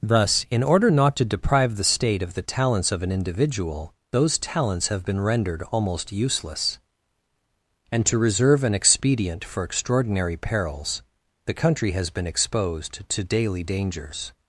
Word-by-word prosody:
Thus, 115 Hz, +1 st, +3 dB
in 120 Hz, 0 st, +1 dB
order 185 Hz, -, +5 dB
not 145 Hz, -5 st, +4 dB
to 130 Hz, -, +2 dB
deprive 120 Hz, +4 st, +1 dB
the 100 Hz, -, -5 dB
State 100 Hz, +2 st, +3 dB
of 90 Hz, -2 st, -6 dB
the 95 Hz, -, -5 dB
talents 120 Hz, -2 st, 0 dB
of 95 Hz, -3 st, -4 dB
an 90 Hz, -, -2 dB
individual, 95 Hz, -, -3 dB, 0.2 s
those 145 Hz, +5 st, +3 dB
talents 90 Hz, -3 st, -1 dB
have 100 Hz, -3 st, -4 dB
been 100 Hz, +1 st, -3 dB
rendered 100 Hz, -5 st, -1 dB
almost 105 Hz, -2 st, -3 dB
useless; 115 Hz, +7 st, -2 dB, 1.1 s
and 115 Hz, -1 st, 0 dB
to 110 Hz, +4 st, +4 dB
reserve 125 Hz, +6 st, +4 dB
an 120 Hz, -5 st, +1 dB
expedient 100 Hz, -2 st, +4 dB
for -, -, -6 dB
extraordinary 100 Hz, -9 st, -1 dB
perils, 90 Hz, -11 st, -4 dB, 0.4 s
the -, -, -2 dB
country 150 Hz, -11 st, +1 dB
has 90 Hz, -1 st, -3 dB
been 90 Hz, 0 st, -6 dB
exposed 90 Hz, +1 st, -2 dB
to 105 Hz, -, -1 dB
daily 100 Hz, -2 st, -2 dB
dangers. 90 Hz, -5 st, -6 dB
105 Hz, 155 wpm, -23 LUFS, 90-120 Hz, 1.1 s, order